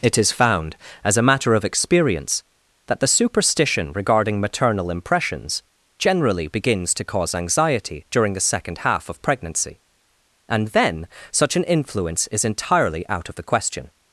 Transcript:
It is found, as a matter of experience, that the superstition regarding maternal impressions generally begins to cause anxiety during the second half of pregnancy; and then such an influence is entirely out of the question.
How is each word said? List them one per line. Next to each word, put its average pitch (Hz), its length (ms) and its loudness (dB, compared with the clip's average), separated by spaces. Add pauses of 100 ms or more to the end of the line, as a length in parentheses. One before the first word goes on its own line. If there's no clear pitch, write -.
It 120 160 2
is 107 140 4
found, 92 440 2 (280)
as - 120 2
a 117 120 4
matter 135 260 4
of 107 100 4
experience, 107 800 0 (440)
that 123 120 -2
the - 80 2
superstition 147 880 2
regarding 104 480 2
maternal 101 480 0
impressions 87 720 -4 (380)
generally 123 480 2
begins 98 480 0
to - 80 -6
cause 90 320 -2
anxiety 117 760 -2
during 110 240 2
the 95 60 -6
second 90 400 -2
half 117 300 -2
of - 120 -12
pregnancy; - 560 -4 (720)
and 107 200 0
then 98 380 0 (220)
such - 260 0
an 175 100 2
influence 107 680 -2
is 107 120 -2
entirely 107 640 0
out 87 220 -4
of - 80 -14
the - 80 -12
question. - 480 -4 (220)